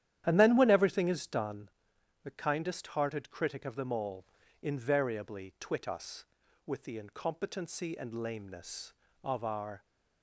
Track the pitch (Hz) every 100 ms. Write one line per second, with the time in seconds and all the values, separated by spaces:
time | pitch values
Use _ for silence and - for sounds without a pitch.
0 | _ _ - 170 220 240 254 196 190 -
1 | 175 175 - 127 107 104 101 _ _ _
2 | _ _ 143 - 151 147 165 175 - 151
3 | 143 147 - - 156 139 139 123 127 117
4 | 104 95 _ _ _ _ 156 143 120 143
5 | 131 107 101 101 95 _ - 156 - 87
6 | - - - _ _ _ - 135 - 110
7 | 104 - 165 156 196 196 165 - 170 165
8 | 123 113 113 110 98 87 - - - _
9 | _ _ 135 127 110 107 104 101 _ _
10 | _ _